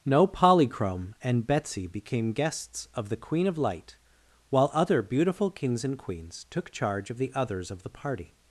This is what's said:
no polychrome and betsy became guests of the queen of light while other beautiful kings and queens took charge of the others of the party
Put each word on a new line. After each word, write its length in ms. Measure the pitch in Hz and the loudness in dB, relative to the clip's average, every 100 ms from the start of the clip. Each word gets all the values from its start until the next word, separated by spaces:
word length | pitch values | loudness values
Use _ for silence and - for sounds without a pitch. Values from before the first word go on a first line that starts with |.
no 220 | 139 135 | 4 6
polychrome 880 | 190 - 180 180 131 - 101 92 90 107 | 4 6 6 8 4 2 -2 -2 -8 -8
and 240 | 127 123 | 0 0
betsy 400 | 113 143 - - | 2 -2 -2 -10
became 460 | 90 101 - 123 113 | -8 -10 -6 -2 -2
guests 560 | 110 156 - - - - | -2 -4 -4 -12 -14 -10
of 140 | - 104 | -10 -6
the 80 | 113 | -8
queen 280 | - 156 | -4 0
of 140 | 190 160 | 0 0
light 380 | 120 85 - - _ _ _ _ _ | -2 -4 -12 -20 _ _ _ _ _
while 220 | 131 139 | 2 4
other 300 | 151 175 156 | 2 2 2
beautiful 480 | 98 127 180 175 202 | 2 0 0 0 -4
kings 340 | - 131 120 | -2 -4 -2
and 100 | 135 | -4
queens 520 | 135 - 87 82 - - | -6 -8 -10 -12 -16 -8
took 220 | 170 - | -8 -8
charge 400 | - 110 101 101 | -4 -2 -2 -6
of 80 | 120 | -6
the 120 | 131 | -4
others 340 | 135 127 95 87 | -2 -4 -4 -8
of 140 | 95 | -12
the 60 | - | -14
party 440 | - 147 117 82 _ _ | -10 -6 -6 -10 _ _